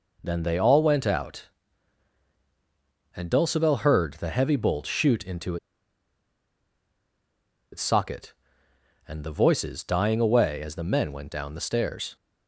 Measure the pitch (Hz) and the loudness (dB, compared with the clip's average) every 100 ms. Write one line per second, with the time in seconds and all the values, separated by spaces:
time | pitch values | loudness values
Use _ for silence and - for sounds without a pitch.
0 | _ _ 85 85 82 85 110 147 156 147 | _ _ -4 -2 0 2 4 6 4 2
1 | 110 78 - - - _ _ _ _ _ | 0 -2 -4 -14 -20 _ _ _ _ _
2 | _ _ _ _ _ _ _ _ _ _ | _ _ _ _ _ _ _ _ _ _
3 | _ - 87 127 165 160 156 123 127 113 | _ -10 0 0 2 0 2 2 4 4
4 | 80 - 85 107 135 143 104 87 - - | 2 -4 -4 0 0 2 2 0 -4 0
5 | 147 113 92 87 92 85 _ _ _ _ | 2 2 -2 -6 -4 -6 _ _ _ _
6 | _ _ _ _ _ _ _ _ _ _ | _ _ _ _ _ _ _ _ _ _
7 | _ _ _ _ _ _ _ - - 110 | _ _ _ _ _ _ _ -10 0 0
8 | - - - _ _ _ _ _ _ _ | 0 -10 -12 _ _ _ _ _ _ _
9 | - 80 78 78 131 165 73 71 - 90 | -10 -8 -6 2 2 2 -4 -10 -2 0
10 | 104 113 113 120 95 73 76 85 85 139 | 2 2 4 4 2 -2 -8 -6 -2 -2
11 | 85 71 73 76 73 78 - 120 98 - | -2 -6 -8 -6 -6 -8 -4 -2 -2 -4
12 | - - _ _ | -12 -12 _ _